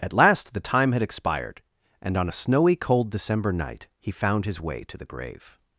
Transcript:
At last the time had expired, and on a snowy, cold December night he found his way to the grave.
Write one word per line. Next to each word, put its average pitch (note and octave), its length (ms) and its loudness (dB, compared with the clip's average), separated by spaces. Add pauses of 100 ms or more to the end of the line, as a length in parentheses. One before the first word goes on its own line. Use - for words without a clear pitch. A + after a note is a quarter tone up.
At F2 120 -6
last E3 400 4
the G#2 60 -2
time B2+ 340 2
had A#2 100 2
expired, D2+ 580 -4 (400)
and F#2 160 -2
on F2+ 100 2
a E2+ 60 -4
snowy, E3 440 4
cold B2 360 0
December G#2+ 400 -2
night D2+ 360 -4 (120)
he - 120 -8
found G2+ 340 0
his F2+ 140 -6
way D2+ 240 -6
to - 120 -16
the - 100 -14
grave. - 540 -12 (200)